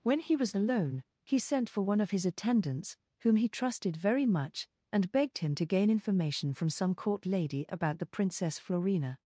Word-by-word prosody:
When 265 +6 +3
he 320 0 +2
was 245 -9 -1
alone, 195 - 0 0.2
he 270 - +2
sent 255 -2 0
for 205 - -2
one 205 +2 +2
of 205 - -1
his 190 -2 0
attendants, 185 - 0 0.2
whom 225 -2 +5
he 225 +2 +4
trusted 230 -6 -3
very 210 - +2
much, 160 - 0 0.2
and 195 -3 +1
begged 270 +1 +1
him 150 -4 -1
to 170 - -1
gain 190 +5 +3
information 185 -10 +1
from 160 +5 -1
some 185 +3 0
court 205 +1 -2
lady 155 -7 -1
about 165 -4 -2
the 175 - -5
princess 185 -5 -2
Florina. 175 -8 -1
195 Hz, 195 wpm, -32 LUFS, 165-220 Hz, 0.2 s, whom